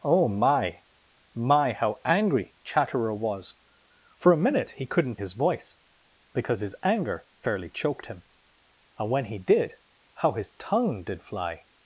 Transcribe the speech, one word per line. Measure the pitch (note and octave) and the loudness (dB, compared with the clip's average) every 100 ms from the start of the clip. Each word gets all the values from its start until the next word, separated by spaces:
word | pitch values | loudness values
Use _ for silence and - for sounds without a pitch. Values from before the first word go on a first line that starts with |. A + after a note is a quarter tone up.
Oh | D3+ F3+ C3+ | 4 4 4
my, | G2+ B2+ C#3+ F#2 F2 _ _ _ _ _ | 2 2 2 0 -6 _ _ _ _ _
my, | A#2 A#2+ D3 C#3 | -4 2 4 4
how | A2 A2 G#2 | 0 -2 0
angry | B2+ F3+ G#3+ C3 - _ | 0 2 4 0 -2 _
Chatterer | - D#3 C3 C3 A2+ | -2 0 0 0 -2
was! | G#2+ A2 G2 F#2 - _ _ _ _ _ - | -2 -4 -4 -8 -12 _ _ _ _ _ 4
For | F3+ | 6
a | D#3+ | 6
minute | G#3+ D4 - - | 4 0 -4 -8
he | C3 | -2
couldn't | - C3 G#2 | 0 0 -4
his | G2 | -8
voice, | F#2+ D#3 C#3+ - - _ _ _ _ _ | -2 -2 -2 -8 -12 _ _ _ _ _
because | - A#2+ A2 | -6 -2 -2
his | G2+ - | -4 -2
anger | F#3 A3 B2 E2+ - _ | -2 0 -2 -6 -10 _
fairly | B2 G2+ E2+ | -4 -4 -4
choked | - D3 C3+ - | -4 -4 -4 -10
him. | F#2+ _ _ _ _ _ _ _ - | -14 _ _ _ _ _ _ _ -6
And | G#2+ | -2
when | C3 | -2
he | G#2+ G#2 | -2 -8
did, | F#2 G#3 A#2+ - _ _ _ | 2 2 2 -8 _ _ _
how | - D#3+ | -2 -2
his | A2+ G2 | -2 -8
tongue | - - A3 A#3 G#2+ | -12 -2 0 0 -4
did | F2+ F2 | -6 -10
fly! | - G2+ F2 E2 _ _ | -8 -6 -6 -6 _ _